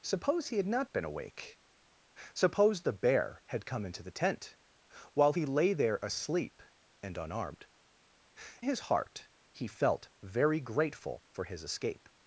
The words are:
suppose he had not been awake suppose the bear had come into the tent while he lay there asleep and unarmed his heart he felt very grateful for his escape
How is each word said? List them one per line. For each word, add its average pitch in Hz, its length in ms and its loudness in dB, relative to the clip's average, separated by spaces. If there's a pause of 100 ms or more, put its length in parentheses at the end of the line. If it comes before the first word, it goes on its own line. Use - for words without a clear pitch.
suppose 285 440 0
he 226 100 -2
had 185 100 2
not 247 240 -2
been 85 140 -2
awake 73 540 -8 (720)
suppose 202 480 4
the 135 120 0
bear 117 540 2
had 117 180 -4
come 110 200 -4
into 90 180 -8
the 90 80 -10
tent - 440 -2 (580)
while 147 200 6
he 156 140 0
lay 151 280 2
there 117 280 2
asleep - 640 -4 (400)
and 92 140 -6
unarmed 85 500 -6 (960)
his 254 180 -2
heart - 500 -2 (220)
he 117 160 -8
felt - 420 0 (120)
very 135 380 2
grateful 131 720 -2
for 92 120 -4
his 82 200 -8
escape - 440 -6 (180)